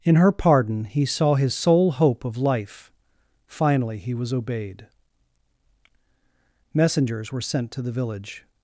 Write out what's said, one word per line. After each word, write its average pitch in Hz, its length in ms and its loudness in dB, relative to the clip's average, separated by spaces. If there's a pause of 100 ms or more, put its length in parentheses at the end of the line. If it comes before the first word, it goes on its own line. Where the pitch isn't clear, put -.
In 165 120 4
her 180 160 6
pardon 117 540 2
he 131 200 -2
saw 147 300 0
his 135 180 0
sole 170 380 2
hope 131 340 0
of 117 120 -8
life. 127 520 -4 (580)
Finally, 127 520 -2
he 107 140 -6
was 120 200 -4
obeyed. 110 520 -6 (1900)
Messengers 131 600 0
were 127 100 -6
sent 120 300 -6
to 135 100 -10
the 120 100 -6
village. 110 540 -8 (180)